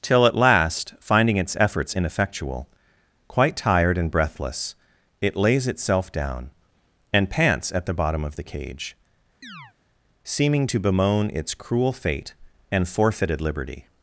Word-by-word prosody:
Till 125 -2 +5
at 120 - +5
last, 95 -10 +4
finding 110 0 +4
its 90 - -1
efforts 105 +1 +1
ineffectual, 90 - -3 0.6
quite - - +2
tired 90 0 +3
and 85 -2 -1
breathless, 80 -1 -3 0.4
it 100 -1 -1
lays 120 +6 +3
itself 95 -6 -1
down, 65 -1 -6 0.6
and 100 -2 +3
pants 160 -8 +2
at 90 -1 -3
the 95 - -2
bottom 80 -2 -2
of 75 +1 -9
the - - -9
cage, 65 +3 -10 1.3
seeming 145 -1 +1
to - - -1
bemoan 100 +2 +1
its 80 - -5
cruel 125 +2 -1
fate 125 - -5 0.4
and 95 -3 +1
forfeited 95 -5 0
liberty. 75 -5 -6
95 Hz, 135 wpm, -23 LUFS, 80-110 Hz, 1.3 s, Till